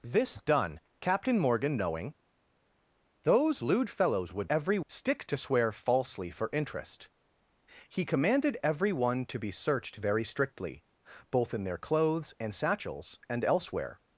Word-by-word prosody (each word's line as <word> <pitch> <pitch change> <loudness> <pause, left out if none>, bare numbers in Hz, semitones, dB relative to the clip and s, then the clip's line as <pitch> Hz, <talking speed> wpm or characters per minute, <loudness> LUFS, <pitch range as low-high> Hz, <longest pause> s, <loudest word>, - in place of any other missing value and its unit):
This 120 - +1
done, 105 - +1 0.2
Captain 200 +7 +2
Morgan 140 - +2
knowing 85 - -3 1.1
those 310 -2 +4
lewd 260 - +2
fellows 175 - 0
would 100 +6 -4
every 160 +7 +2
stick 275 +3 -2
to 145 - -1
swear 125 -4 +2
falsely 120 -5 0
for 110 +5 -4
interest, 150 -1 -5 0.8
he 185 -3 -2
commanded 240 - +3
every 175 +7 +2
one 125 -2 +1
to - - -5
be 105 -3 -5
searched - - -1
very 105 +2 0
strictly, 135 +3 -4 0.4
both 120 -2 +1
in 105 -4 -2
their 90 -2 -3
clothes 155 - +1
and 110 -2 -5
satchels, - - -2
and - - -2
elsewhere. - - 0
140 Hz, 140 wpm, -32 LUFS, 110-180 Hz, 1.1 s, those